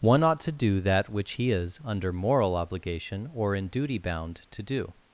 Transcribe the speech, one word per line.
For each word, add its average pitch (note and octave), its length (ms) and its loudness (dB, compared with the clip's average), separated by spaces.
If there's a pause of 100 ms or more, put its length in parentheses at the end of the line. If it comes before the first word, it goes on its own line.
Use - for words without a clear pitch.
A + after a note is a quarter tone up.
One B2+ 220 6
ought D#3+ 180 4
to E3 100 -4
do G#2+ 300 2
that F#2+ 280 4
which G#2 240 -4
he B2 200 0
is F2 320 -2
under F#2+ 280 -2
moral G2 440 2
obligation F2 760 -4
or G#2 200 0
in G2 140 -2
duty C3+ 300 -2
bound E2 520 -4
to - 120 -10
do. A#2 320 -4 (200)